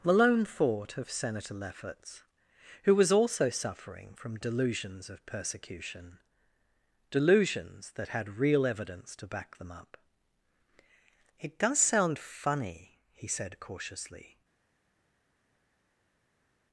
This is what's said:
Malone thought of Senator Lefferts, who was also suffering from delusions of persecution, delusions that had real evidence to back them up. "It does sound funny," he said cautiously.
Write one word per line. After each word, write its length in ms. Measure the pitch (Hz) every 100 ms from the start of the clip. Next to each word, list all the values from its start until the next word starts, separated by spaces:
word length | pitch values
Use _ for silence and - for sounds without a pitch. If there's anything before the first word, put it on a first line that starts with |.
Malone 420 | 170 196 240 233
thought 520 | 214 - 143 104 104 -
of 140 | 123
Senator 420 | - 123 107 -
Lefferts, 680 | 101 98 - 98 - - - _ _ _ _ - -
who 100 | -
was 160 | 196 180
also 400 | 202 233 - 131
suffering 640 | - 113 95 - 92 98
from 200 | 101 117
delusions 760 | 110 123 117 127 110 101 95 92
of 120 | 95 -
persecution, 920 | 107 90 101 - 85 - 90 87 90 _ _ _ _ _ _ _ _ _
delusions 800 | 139 151 208 185 104 85 98 -
that 160 | - 104
had 320 | 117 104 101
real 260 | 143 147
evidence 500 | 131 107 95 90 -
to 120 | - 98
back 300 | 101 - -
them 140 | 90
up. 260 | 85 - - _ _ _ _ _ _ _ _ _ _ _ _ _ _
"It 200 | 156 _
does 180 | 220 285
sound 400 | - 220 175 143
funny," 800 | - - 143 147 104 80 90 _ _
he 160 | _ 110
said 320 | - 98 -
cautiously. 800 | - 92 - - - 85 - _ _ _ _ _ _ _ _ _ _ _ _ _ _ _ _ _ _ _ _ _ _ _ _